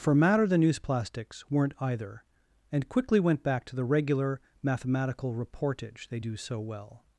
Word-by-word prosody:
For 150 Hz, -2 st, +4 dB
matter 205 Hz, +9 st, +7 dB
the 185 Hz, -2 st, +4 dB
newsplastics 130 Hz, -, 0 dB
weren't 145 Hz, 0 st, +2 dB
either 120 Hz, -6 st, -5 dB, 0.5 s
and 140 Hz, -2 st, -1 dB
quickly 250 Hz, -4 st, +3 dB
went 165 Hz, -6 st, +3 dB
back 130 Hz, -3 st, 0 dB
to -, -, -13 dB
the 130 Hz, -, -1 dB
regular 135 Hz, -1 st, +1 dB, 0.2 s
mathematical 130 Hz, -1 st, -1 dB
reportage 120 Hz, -1 st, -6 dB
they 120 Hz, -, -6 dB
do 115 Hz, -1 st, -7 dB
so 120 Hz, +1 st, -6 dB
well. 110 Hz, +1 st, -11 dB
130 Hz, 160 wpm, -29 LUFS, 120-145 Hz, 0.5 s, matter